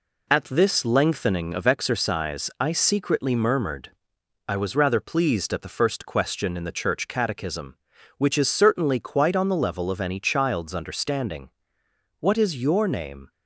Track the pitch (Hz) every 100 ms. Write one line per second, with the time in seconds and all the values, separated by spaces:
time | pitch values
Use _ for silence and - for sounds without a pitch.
0 | _ _ _ 151 - 135 196 - 120 127
1 | 156 151 113 92 82 87 117 135 - 113
2 | - 85 78 73 - _ 139 170 - 208
3 | - 170 135 120 113 135 90 69 - _
4 | _ _ _ _ - 101 98 131 143 117
5 | - 165 170 110 - 90 95 - 117 -
6 | - 107 92 - 95 87 85 - 101 85
7 | - 127 117 104 92 82 69 - _ _
8 | - _ 139 147 135 - 214 190 151 131
9 | - 143 156 185 190 180 104 82 87 95
10 | 92 95 - 139 135 92 80 87 78 -
11 | - 139 117 76 67 _ _ _ _ _
12 | _ _ 165 214 208 139 131 185 208 107
13 | 73 69 67 _